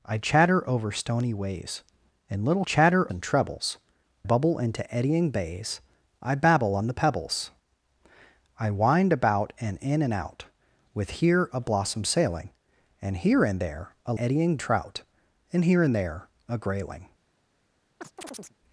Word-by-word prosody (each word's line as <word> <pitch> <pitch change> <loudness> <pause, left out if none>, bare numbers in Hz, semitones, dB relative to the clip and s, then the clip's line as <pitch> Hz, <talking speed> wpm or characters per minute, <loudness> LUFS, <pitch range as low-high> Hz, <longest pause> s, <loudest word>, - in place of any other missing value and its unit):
I 110 - -3
chatter 165 +10 +4
over 120 -5 -1
stony 120 +3 -2
ways, 95 -3 -7 0.5
In 100 +2 -4
little 185 +6 +2
chatter 175 - +4
and 90 -3 -8
trebles, - - -1 0.4
bubble 155 +8 +2
into 115 -3 -4
eddying 155 +7 +1
bays, 90 -7 -5 0.4
I 135 +3 -1
babble 145 -8 +4
on 100 +3 -1
the 125 - -3
pebbles. - - -1 1.1
I 110 -2 -2
wind 155 - +3
about, 105 -8 +2
and 105 -5 -6
in 145 +3 0
and 125 -7 0
out, 95 -7 -8 0.5
With 105 -2 -5
here 175 +1 +2
a 130 - -4
blossom 105 -2 -2
sailing, - - 0 0.5
And 95 -1 -5
here 250 +8 +4
and 95 -2 -1
there 90 +1 -8
a 120 - -2
eddying 155 +7 +1
trout, - - -3 0.5
And 175 0 +2
here 175 0 +5
and 135 -7 +3
there 90 -2 -4 0.2
a 120 0 -4
grayling. 100 -3 -7
120 Hz, 140 wpm, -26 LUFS, 100-160 Hz, 1.1 s, here